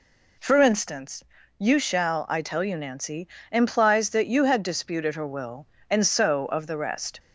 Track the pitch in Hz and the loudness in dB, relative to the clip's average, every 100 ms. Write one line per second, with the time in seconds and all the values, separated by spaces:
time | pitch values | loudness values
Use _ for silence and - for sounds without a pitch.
0 | _ _ _ _ - 277 269 208 - 143 | _ _ _ _ 2 6 6 4 -4 -8
1 | 135 - _ - _ _ 208 294 - 180 | -10 -16 _ -20 _ _ 2 2 2 0
2 | 170 160 - 165 156 160 196 170 143 135 | 0 -2 -2 -4 -2 -4 -2 -4 -8 -10
3 | - 156 180 - - 233 233 - 214 214 | -10 -10 -12 -18 -4 0 2 4 4 4
4 | 214 220 208 254 269 254 185 160 - 165 | 2 -2 0 2 2 2 0 -6 -4 -4
5 | 156 156 151 139 123 123 147 _ _ 214 | -4 -4 -8 -8 -10 -12 -18 _ _ 0
6 | 202 - 202 143 139 156 156 156 135 - | 2 2 2 0 -2 -4 -4 -6 -6 -6
7 | - - _ | -10 -14 _